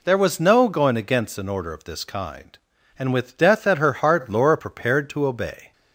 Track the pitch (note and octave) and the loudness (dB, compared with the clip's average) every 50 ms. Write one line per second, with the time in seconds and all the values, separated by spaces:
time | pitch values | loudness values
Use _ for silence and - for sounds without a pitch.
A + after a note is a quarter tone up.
0 | _ F3 F#3 G3 G3 F3+ - - D#3+ F3+ A3 B3 B3+ A3+ F3 D#3+ D3 C3+ A#2+ A2+ | _ 0 2 2 2 0 0 2 2 4 6 6 4 2 2 2 2 2 2 0
1 | G#2 - C3 B2 A2 - - - F#2+ G2 G2+ G2 E2+ E2 D#2 D#2 _ - D#2+ - | 0 0 0 0 0 -4 -8 -8 -6 -4 -4 -4 -4 -6 -10 -12 _ -12 -10 -10
2 | - - - G2+ F#2+ D#2+ C2+ C2 - - - _ _ _ _ _ _ _ _ - | -10 -8 -8 -8 -8 -8 -10 -14 -20 -20 -20 _ _ _ _ _ _ _ _ -6
3 | C3+ C3 B2+ B2+ A#2+ - _ - D#3+ F#3 A3 G#3+ - G3+ F#3+ C#3+ D3+ D3 B2 - | -4 -2 -2 -2 -4 -6 _ 2 4 4 4 4 2 0 0 2 2 0 0 2
4 | - D3+ E3 E3+ - - G2 A2+ B2+ D3+ D#3+ - - G2 _ - - A#2 B2+ D3 | 2 2 2 0 -2 -2 0 2 2 2 2 0 -2 -14 _ -6 -2 0 0 0
5 | C#3+ C#3+ - D3 C#3+ C3+ B2 G#2+ G2 D#2 - - - - _ _ _ _ | -2 -4 -4 -4 -2 -2 -2 -4 -8 -8 -8 -12 -20 -20 _ _ _ _